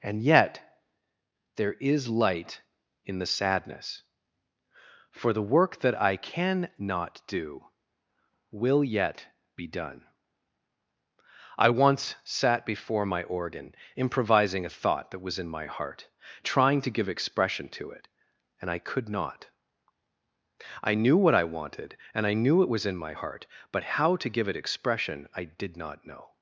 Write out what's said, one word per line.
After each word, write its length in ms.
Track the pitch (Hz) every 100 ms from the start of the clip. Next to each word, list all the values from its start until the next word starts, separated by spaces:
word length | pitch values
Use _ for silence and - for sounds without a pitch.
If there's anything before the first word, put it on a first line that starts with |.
And 220 | 104 107
yet 580 | 123 156 101 - - _ _ _ _ _ _ _ _
there 180 | - 104
is 360 | - 135 151 123
light 520 | 113 107 87 82 - _ _ _ _
in 140 | - 95
the 60 |
sadness, 800 | 87 - 98 95 - - - - _ _ _ _ _ _ _ _ - - _
for 220 | - 120
the 80 | 110
work 360 | 104 147 185 -
that 220 | 127 -
I 160 | 101
can 540 | 98 - - 180 190 175 -
not 440 | 98 90 85 - -
do 380 | 95 78 69 _ _ _ _ _ _ _ _ _
will 320 | 104 123 143
yet 440 | 139 107 87 - - _ _
be 120 | - 85
done. 360 | 90 76 65 _ _ _ _ _ _ _ _ _ _ _ _ _ - - -
I 120 | 113
once 480 | 120 139 135 - -
sat 420 | - - 131 117 -
before 400 | 104 - 110 98
my 180 | 90
organ 500 | 87 90 85 78 67 - - -
improvising 680 | 127 131 110 110 104 95
a 120 | 87 -
thought 360 | 104 73 -
that 100 | 95
was 180 | 92 90
in 100 | 85
my 160 | 80 76
heart, 420 | - 71 - - _ - -
trying 360 | - 139 131 143
to 80 | 131
give 200 | 113 98
expression 580 | 87 - - 92 - 69
to 200 | - 76
it, 180 | - - _ _ _ _ _
and 80 | 90
I 80 | 87
could 320 | - - 107
not. 380 | 104 76 - - _ _ _ _ _ _ _ _ _ _ _ - -
I 100 | 110
knew 240 | 107 117 175
what 160 | 185
I 100 | 104
wanted, 540 | 85 82 76 - 76 - -
and 140 | 110 104
I 60 |
knew 280 | 107 123 170
it 80 | 185
was 160 | 110 101
in 100 | 92
my 180 | 78
heart, 360 | 76 73 - - - -
but 120 | 98
how 340 | - - 160 180
to 120 | 127
give 200 | 110 101
it 80 | 80
expression 680 | - - 123 113 - 73 71
I 120 | -
did 320 | 85 - 98 85
not 280 | 80 73
know. 260 | 76 69 - _